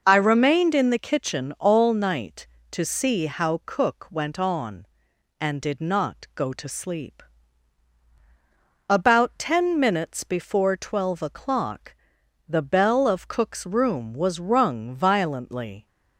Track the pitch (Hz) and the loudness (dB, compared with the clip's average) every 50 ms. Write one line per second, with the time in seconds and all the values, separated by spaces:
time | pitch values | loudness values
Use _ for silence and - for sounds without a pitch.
0 | _ 190 196 196 196 220 226 233 247 277 320 349 359 339 302 285 254 247 240 233 | _ 6 6 6 6 4 4 4 4 4 4 4 2 2 2 2 2 2 0 -2
1 | - - 294 285 - - - 135 127 135 151 _ - 202 214 226 233 233 226 214 | -2 -2 -2 -2 -2 -4 -4 -4 -4 -6 -8 _ 2 4 6 6 4 4 2 0
2 | 202 190 175 135 104 82 _ - - _ _ _ _ _ - - 170 - - - | -2 -2 -2 -4 -6 -8 _ -20 -20 _ _ _ _ _ -6 -6 -6 -4 -4 -2
3 | - 262 240 185 160 147 - - 175 160 160 165 _ - - - 247 160 - _ | -2 0 0 0 -2 -4 -2 -2 -2 -2 -2 -4 _ -10 -2 -2 -2 -2 -2 _
4 | - - - 156 151 151 151 - 185 190 180 156 123 107 98 90 120 _ _ _ | -20 -8 -6 -4 -4 -4 -4 -4 -2 -2 -2 -4 -6 -8 -10 -12 -18 _ _ _
5 | _ _ _ _ _ _ _ _ 156 151 147 139 - 151 147 - 160 165 190 202 | _ _ _ _ _ _ _ _ -6 -4 -4 -4 -4 -6 -6 -4 -4 -2 0 0
6 | 175 120 - _ - _ _ - 143 131 131 - - 139 - - - 185 175 160 | -2 -2 -6 _ -20 _ _ -4 -4 -4 -4 -8 -10 -12 -12 -10 -8 -8 -8 -8
7 | 139 - _ - - _ _ _ _ _ _ _ _ _ _ _ _ _ _ _ | -10 -12 _ -20 -20 _ _ _ _ _ _ _ _ _ _ _ _ _ _ _
8 | _ _ _ _ _ _ _ _ _ _ _ _ _ _ _ _ _ - 202 196 | _ _ _ _ _ _ _ _ _ _ _ _ _ _ _ _ _ 2 2 4
9 | 180 247 233 233 240 - _ - - - 311 349 359 349 349 311 269 233 180 160 | 6 6 6 6 4 2 _ -12 -4 0 0 2 2 2 2 2 2 2 2 0
10 | 165 _ - - - _ 185 175 - - - 202 190 190 190 - - - - 208 | -4 _ -10 -14 -6 _ -4 -6 -4 -2 0 0 2 2 0 -2 -6 -6 -4 -2
11 | 185 185 180 165 160 143 _ - - - 269 240 156 110 104 - _ - _ _ | -2 -2 -4 -4 -6 -8 _ -10 -6 -4 -2 -2 -2 -4 -6 -10 _ -20 _ _
12 | _ _ _ _ _ _ _ _ _ - 156 160 147 135 - 185 196 214 240 262 | _ _ _ _ _ _ _ _ _ -4 -4 -4 -2 2 2 4 4 4 4 2
13 | 277 240 190 180 - - - - 226 - - - - 180 190 233 262 247 180 127 | 2 2 0 -2 -6 -8 -2 -2 -2 -2 -4 -12 -10 -4 0 0 0 0 0 -4
14 | 117 110 113 135 175 190 170 165 175 190 233 262 247 175 123 113 107 120 127 131 | -6 -8 -6 -2 -2 -2 -2 -4 -2 2 2 2 2 2 0 -6 -8 -10 -6 0
15 | 180 190 202 202 185 160 143 127 123 - 120 123 117 110 98 101 _ _ _ _ | 2 2 2 2 0 -2 -4 -6 -8 -8 -8 -8 -8 -8 -12 -16 _ _ _ _
16 | _ _ _ | _ _ _